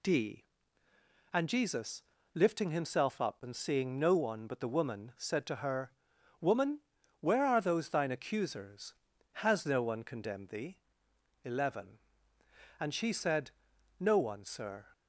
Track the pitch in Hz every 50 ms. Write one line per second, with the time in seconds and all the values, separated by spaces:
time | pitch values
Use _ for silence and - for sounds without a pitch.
0 | - 190 180 131 107 104 - - _ _ _ _ _ _ _ _ _ _ _ _
1 | _ _ _ _ _ _ - 175 170 156 - 254 247 185 - 123 107 - - -
2 | _ _ _ _ _ _ _ 156 175 214 - - 214 175 156 170 165 - - 170
3 | 143 131 - - 127 107 - _ - 123 123 - - - 147 135 131 127 127 135
4 | 151 170 190 175 139 113 110 110 110 110 127 - - 120 120 165 156 131 107 101
5 | 104 123 - - - - - 147 135 - 147 110 139 139 131 131 131 - _ _
6 | _ _ _ _ _ _ _ _ 165 165 220 247 277 285 294 294 _ _ _ _
7 | _ _ _ _ - 151 208 262 285 269 247 226 185 185 170 170 156 - - 151
8 | 143 131 127 127 - - 214 214 196 - - 107 98 98 101 - - - - _
9 | _ _ _ _ _ _ _ - - 220 214 180 - 151 139 127 120 117 113 113
10 | 113 - - 117 101 113 98 98 98 92 110 104 120 175 190 _ _ _ _ _
11 | _ _ _ _ _ _ _ _ _ 131 120 131 143 135 - 110 98 92 107 110
12 | _ _ _ _ _ _ _ _ _ _ _ - - - - - 160 147 139 -
13 | 226 233 202 - - 175 156 151 131 - _ _ _ _ _ _ _ _ _ _
14 | 180 214 214 196 135 110 104 101 98 - - - 113 101 98 101 101 - - _
15 | _